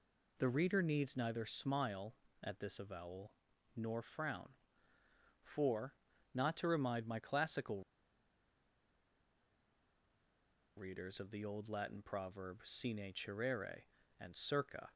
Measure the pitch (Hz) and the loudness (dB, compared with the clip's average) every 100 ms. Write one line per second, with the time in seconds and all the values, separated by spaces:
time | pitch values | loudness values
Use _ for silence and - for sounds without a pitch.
0 | _ _ _ _ 131 127 180 196 170 147 | _ _ _ _ 4 6 4 4 4 4
1 | 139 127 117 117 110 - 135 139 127 95 | 2 2 2 0 -2 -2 2 2 2 0
2 | 104 - - _ - 101 101 - 101 90 | -6 -10 -20 _ -8 -4 -2 -2 -4 -6
3 | 87 92 101 _ _ _ _ 117 113 113 | -6 -8 -10 _ _ _ _ -4 0 0
4 | - - 156 95 - - _ _ _ _ | -4 -4 -2 -4 -8 -18 _ _ _ _
5 | _ _ - _ - - 143 110 135 _ | _ _ -20 _ -6 4 4 4 -2 _
6 | _ _ _ 127 139 160 170 165 127 117 | _ _ _ 0 2 2 4 4 4 2
7 | 113 113 - 143 160 - - 101 95 _ | 0 -4 2 2 2 0 -2 -4 -4 _
8 | _ _ _ _ _ _ _ _ _ _ | _ _ _ _ _ _ _ _ _ _
9 | _ _ _ _ _ _ _ _ _ _ | _ _ _ _ _ _ _ _ _ _
10 | _ _ _ _ _ _ _ - 95 95 | _ _ _ _ _ _ _ -8 -6 -4
11 | 92 95 98 104 104 104 107 104 104 104 | -4 -6 -6 -4 -2 -4 -2 -2 -2 -6
12 | - 101 95 98 92 90 - - 123 107 | -2 -2 -2 -6 -8 -8 -6 -2 -2 -2
13 | 98 92 - 101 123 120 95 - - _ | -4 -6 -4 0 0 0 -2 -8 -14 _
14 | _ _ 90 90 - 143 135 - - | _ _ -10 -6 0 0 0 -8 -10